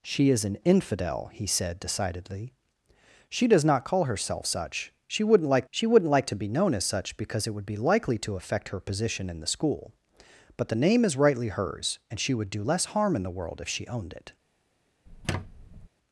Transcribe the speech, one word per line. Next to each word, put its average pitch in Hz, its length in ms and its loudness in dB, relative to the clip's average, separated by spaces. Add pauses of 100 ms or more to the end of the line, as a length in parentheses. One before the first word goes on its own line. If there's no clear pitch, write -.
"She - 260 2
is 117 140 4
an 101 220 -2
infidel," 95 640 2
he - 140 -8
said, 90 340 -2
decidedly. 98 720 -6 (760)
"She - 180 0
does 190 160 8
not 143 220 4
call 185 200 2
herself 98 420 -4
such; - 460 -4 (140)
she - 160 -2
wouldn't 208 260 6
like 131 220 4
she - 160 -2
wouldn't 220 240 6
like 139 160 4
to - 80 -4
be 101 140 -4
known 151 260 2
as 92 100 -2
such, - 320 -4
because - 300 -4
it 107 80 -4
would 101 100 -8
be 104 120 -6
likely 135 420 0
to 101 180 -6
affect - 320 -4
her 98 120 -6
position 98 500 -4
in 80 100 -8
the 76 60 -8
school. - 460 -4 (640)
But 107 120 -4
the 110 60 -2
name 208 300 4
is 147 120 0
rightly 131 320 0
hers, - 500 -6 (120)
and 113 100 -8
she 131 140 -2
would 104 160 -4
do 104 120 -6
less 151 260 -2
harm 208 280 0
in 95 80 -2
the 92 80 -4
world 87 300 -8
if 82 80 -10
she - 180 -8
owned 101 260 -8
it." - 200 -16 (1800)